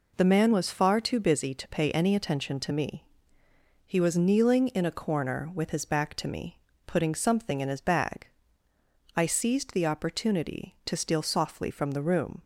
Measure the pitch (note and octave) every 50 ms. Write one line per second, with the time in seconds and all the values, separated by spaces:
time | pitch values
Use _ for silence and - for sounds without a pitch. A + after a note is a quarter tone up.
0 | _ _ _ - F3+ F#3 F#3+ G3+ G#3+ A#3 A#3 F#3+ E3+ - - - F#3+ F#3 G3+ A3+
1 | A3+ - B3+ A#3+ G3+ E3+ D3+ - - C3+ C3 - - - - - D3+ C#3+ - D#3+
2 | E3+ G3 G3+ G3+ - - D#3 C#3 - - C#3 C3+ - - D3 D3+ D3 - - -
3 | _ _ _ _ _ _ _ _ _ _ _ _ _ _ _ _ _ _ - F#3
4 | F3 F3 E3 E3+ F3 F#3 G3+ G#3+ A3+ A#3+ B3 B3+ C4 B3+ - F#3 F3 E3 - -
5 | - - D#3 D3 C3+ C3 B2+ C3 C#3 D#3+ F#3 E3+ D#3+ - - D3+ - - D3+ D3
6 | D3 - - - - C#3+ - D#2+ - F3 - _ _ _ _ _ _ - - F3
7 | E3 D#3 D#3 - - A#3 A#3 A3 - - C#3+ C#3 C3+ C3+ C#3 C3+ _ - F3 D3+
8 | - - - - - _ _ _ _ _ _ _ _ _ _ _ _ _ _ _
9 | _ _ _ E3+ E3+ D#3 - - - A#3 B3 C#4 - - - F#3 E3+ D#3 D3+ -
10 | - E3 - - - A3+ G#3 E3+ C#3+ - - - G1+ - _ _ _ - F3+ -
11 | - - E3 D#3 D#3 - - F3+ D#3 - - - - - - - D3+ C#3+ C#3 C#3+
12 | C#3+ E3 F3+ E3 B2 - - - _